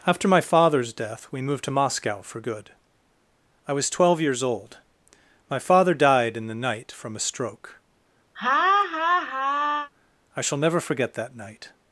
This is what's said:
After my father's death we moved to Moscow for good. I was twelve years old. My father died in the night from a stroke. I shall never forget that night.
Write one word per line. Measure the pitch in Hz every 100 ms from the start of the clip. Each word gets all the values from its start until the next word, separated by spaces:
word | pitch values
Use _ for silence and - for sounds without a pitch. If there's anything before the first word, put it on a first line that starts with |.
| -
After | 175 202
my | 185
father's | - 165 165 147 117
death | - 110 113 -
we | 135
moved | 135 139
to | -
Moscow | 135 135 - 117 101
for | - 117
good. | 117 107 - _ _ _ _ _ _ _ _ _ -
I |
was | 143 131
twelve | - 175 165
years | 151 123
old. | 131 110 101 - _ _ _ _ _ _ _
My | 139
father | - 185 180
died | 147 143 131 117 113
in | 110
the |
night | 110 127 110 -
from | - 117 107
a | -
stroke. | - 117 104 - - _ _ _ _ _ - 233 285 359 403 392 320 330 359 311 262 277 285 294 294 294 _ _ _ _
I | -
shall | 131 143
never | 160 170
forget | - 143 120
that | - 117 123
night. | 101 110 - _ _